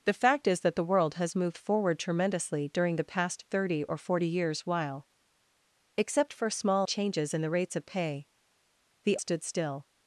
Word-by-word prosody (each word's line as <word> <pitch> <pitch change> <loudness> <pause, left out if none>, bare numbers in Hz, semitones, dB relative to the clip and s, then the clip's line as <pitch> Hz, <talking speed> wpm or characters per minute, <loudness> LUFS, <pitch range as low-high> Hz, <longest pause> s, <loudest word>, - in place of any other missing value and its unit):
The 205 - +5
fact 255 +4 +4
is 180 -3 +4
that 175 -3 +2
the 175 -1 -1
world 170 -6 +4
has 175 0 -2
moved 175 -2 0
forward 200 -6 +1
tremendously 170 -5 0
during 175 +1 +1
the 160 - 0
past 175 +1 -2
thirty 190 -6 0
or - - -4
forty 175 +2 0
years, 165 -3 -1
while, 150 -6 -3 0.9
except 290 +8 +2
for 225 - -1
small 195 -2 +2
changes 190 -8 -1
in 165 -2 -1
the 155 - -1
rates 175 +1 0
of 160 - -4
pay, 155 -7 -4 0.8
the 200 -2 +3
Stood 170 -3 -2
still. 145 -5 -3
175 Hz, 180 wpm, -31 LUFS, 160-195 Hz, 0.9 s, The